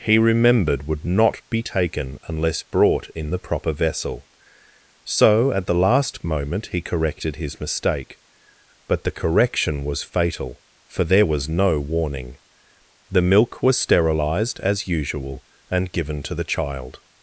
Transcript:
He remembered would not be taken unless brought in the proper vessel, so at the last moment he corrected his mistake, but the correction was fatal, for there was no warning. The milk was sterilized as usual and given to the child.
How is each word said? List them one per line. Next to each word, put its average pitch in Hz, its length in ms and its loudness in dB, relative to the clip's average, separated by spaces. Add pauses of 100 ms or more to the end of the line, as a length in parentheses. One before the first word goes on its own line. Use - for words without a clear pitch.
He 110 140 4
remembered 113 680 4
would 76 180 -4
not 95 460 2
be 113 100 0
taken 82 560 -4 (100)
unless 80 360 -2
brought 92 460 2
in 78 240 -4
the 90 80 -2
proper 78 340 -2
vessel, 73 560 -4 (720)
so 117 480 4
at 95 160 -2
the 87 80 0
last 104 480 0
moment 80 440 -2
he - 140 -4
corrected 80 540 -2
his 78 240 -8
mistake, 76 600 -4 (680)
but 90 160 -2
the - 80 -2
correction 82 720 0
was 71 220 -4
fatal, 82 580 -4 (240)
for - 160 -4
there 95 240 4
was 73 220 -2
no 82 320 2
warning. 71 560 -4 (760)
The 92 120 2
milk 98 380 2
was 131 160 2
sterilized 82 840 0
as 101 260 -2
usual 71 560 -4 (260)
and 92 220 -2
given 76 320 -4
to - 120 -6
the 82 100 -4
child. 69 560 -6 (220)